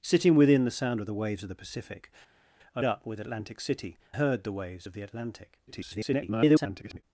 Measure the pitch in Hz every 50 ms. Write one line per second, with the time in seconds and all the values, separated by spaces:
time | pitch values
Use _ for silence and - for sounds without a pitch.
0 | - - - 170 - 180 160 147 147 139 143 135 127 117 - - 135 123 120 110
1 | 104 101 104 101 107 107 104 98 104 92 90 - 98 - - 120 - - - -
2 | - _ _ - - _ _ _ _ _ _ _ _ _ _ 123 135 123 101 -
3 | _ 110 110 104 107 120 120 110 107 - 113 - - - 139 - - 90 80 _
4 | _ _ - 135 147 139 127 104 95 110 98 98 95 90 92 90 - 98 90 104
5 | 101 98 - 113 117 117 - - 101 _ _ _ _ - - - 90 - - 101
6 | 107 - 131 139 - - 107 113 151 151 151 151 151 104 95 - - - - -
7 | _ _